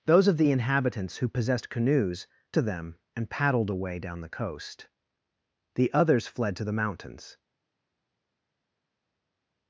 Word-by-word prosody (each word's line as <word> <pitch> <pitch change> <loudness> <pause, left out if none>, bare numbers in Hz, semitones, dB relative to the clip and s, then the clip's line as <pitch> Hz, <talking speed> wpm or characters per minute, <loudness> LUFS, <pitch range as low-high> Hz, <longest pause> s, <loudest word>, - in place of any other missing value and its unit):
Those 180 +5 +8
of 180 -6 +4
the 150 -2 +6
inhabitants 125 -6 0
who 125 - -1
possessed 125 0 -1
canoes, 120 -7 +1 0.3
to - - +3
them 85 -5 -6 0.2
and 115 -2 -5
paddled 125 -7 +1
away 95 -2 -4
down 85 -2 -9
the 80 - -12
coast. - - -8 0.9
The 125 0 +2
others 155 -9 +4
fled 105 -6 -3
to 110 - -5
the 105 - -3
mountains. 105 - -5
115 Hz, 130 wpm, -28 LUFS, 95-130 Hz, 0.9 s, Those